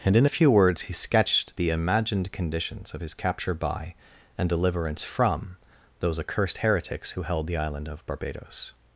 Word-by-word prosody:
And 95 +1 +4
in 120 +5 +7
a 145 - +6
few 155 -1 +5
words 95 -6 +5
he - - -9
sketched - - +4
the 85 -2 +1
imagined 95 +3 0
conditions 80 -3 -5
of 80 - -8
his 80 -3 -3
capture - - -2
by, 85 +3 -5 0.4
and 90 - 0
deliverance 85 -2 0
from, 95 -1 -1 0.4
those 85 -2 -1
accursed 80 - -1
heretics - - 0
who 90 - -6
held 80 -2 -3
the 85 0 -3
island 75 -1 -4
of 75 0 -11
Barbados. - - -5
85 Hz, 175 wpm, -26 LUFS, 80-95 Hz, 0.4 s, in